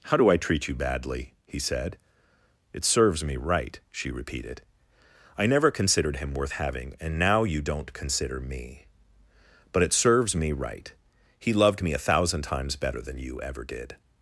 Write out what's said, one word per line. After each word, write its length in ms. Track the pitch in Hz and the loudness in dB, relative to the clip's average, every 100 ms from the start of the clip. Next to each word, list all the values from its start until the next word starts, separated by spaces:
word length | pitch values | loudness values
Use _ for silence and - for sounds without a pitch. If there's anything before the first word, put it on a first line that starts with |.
"How 140 | - 151 | 2 6
do 120 | 110 | 6
I 80 | 87 | 6
treat 300 | - 80 - | 4 0 0
you 80 | |
badly?" 600 | 65 65 65 67 64 64 _ | -4 -2 -4 -4 -8 -8 _
he 140 | _ - | _ -6
said. 380 | - 64 78 - _ _ _ _ _ _ _ | -4 -4 -6 -10 _ _ _ _ _ _ _
"It 100 | - | -4
serves 380 | - 120 110 78 | 0 6 6 4
me 140 | 73 65 | -4 -4
right," 420 | 71 87 55 - _ | 0 0 0 -12 _
she 200 | - - | -10 -8
repeated. 500 | 60 62 60 58 64 _ _ _ _ _ _ - - | -8 -8 -10 -10 -14 _ _ _ _ _ _ -14 -2
"I 80 | |
never 260 | 107 143 151 | 2 6 4
considered 460 | - 95 - 76 69 | 2 2 2 0 -2
him 160 | 71 | -6
worth 200 | 67 67 | -4 -4
having, 440 | - 71 65 64 - | -4 -4 -6 -10 -8
and 200 | 80 80 | -6 0
now 240 | 92 107 | 2 4
you 180 | 113 78 | 2 0
don't 320 | 73 73 69 | -2 -4 -6
consider 480 | - 71 - 65 65 | -10 -6 -4 -4 -6
me. 460 | 64 64 60 64 _ _ _ _ _ _ _ _ _ | -8 -10 -12 -18 _ _ _ _ _ _ _ _ _
But 100 | 156 | 2
it 100 | 175 | 2
serves 420 | - 123 120 113 | 4 6 4 4
me 180 | 90 78 | 0 -2
right. 400 | 69 60 50 - - _ _ _ _ | -2 -6 -8 -16 -20 _ _ _ _
He 140 | 120 | 0
loved 280 | 104 104 104 | 6 4 4
me 120 | 90 | -2
a 60 | 69 | -2
thousand 460 | - 78 87 80 | 2 2 2 -2
times 320 | 71 67 69 | -4 -4 -4
better 260 | 67 67 60 | -4 -4 -6
than 160 | 67 64 | -10 -10
you 240 | 64 64 | -8 -8
ever 220 | 67 65 | -10 -10
did." 320 | - 58 62 - _ _ | -12 -12 -12 -18 _ _